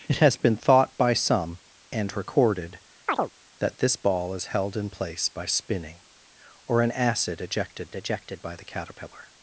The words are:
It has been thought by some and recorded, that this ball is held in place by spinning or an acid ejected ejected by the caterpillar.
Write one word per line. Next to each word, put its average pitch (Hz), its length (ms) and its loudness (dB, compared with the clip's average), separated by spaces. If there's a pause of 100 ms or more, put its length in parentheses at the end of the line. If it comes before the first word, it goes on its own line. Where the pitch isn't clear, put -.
It 143 100 0
has 143 180 6
been 113 220 2
thought - 400 4
by 123 160 4
some 87 460 0 (320)
and 107 240 -4
recorded, 95 640 0 (800)
that - 180 -2
this 127 180 0
ball 92 380 0
is 92 120 -8
held 98 300 -2
in 101 140 -4
place 85 380 -6
by 87 180 -8
spinning 85 540 -6 (680)
or 117 140 2
an 117 120 2
acid 117 480 -2
ejected 92 540 -6
ejected 98 480 -8
by 87 120 -10
the 85 100 -16
caterpillar. - 680 -12 (120)